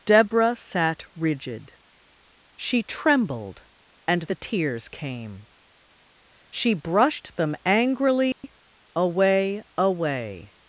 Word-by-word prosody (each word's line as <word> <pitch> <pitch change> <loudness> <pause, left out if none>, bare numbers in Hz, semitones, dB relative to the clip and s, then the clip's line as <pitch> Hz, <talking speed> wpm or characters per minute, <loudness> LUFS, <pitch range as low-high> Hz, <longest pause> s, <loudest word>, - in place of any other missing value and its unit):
Deborah 225 +2 +5
sat 165 -8 -2
rigid. 150 -8 -5 0.8
She 245 - 0
trembled 195 - 0 0.4
and 175 0 +2
the 185 +3 -4
tears 145 - -3
came. 115 -8 -11 1.0
She 235 -2 +2
brushed 205 - +1
them 155 -3 -1
angrily 260 +5 +2 0.4
away 195 +3 +2 0.2
away. 145 - -2
180 Hz, 85 wpm, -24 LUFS, 150-225 Hz, 1.0 s, Deborah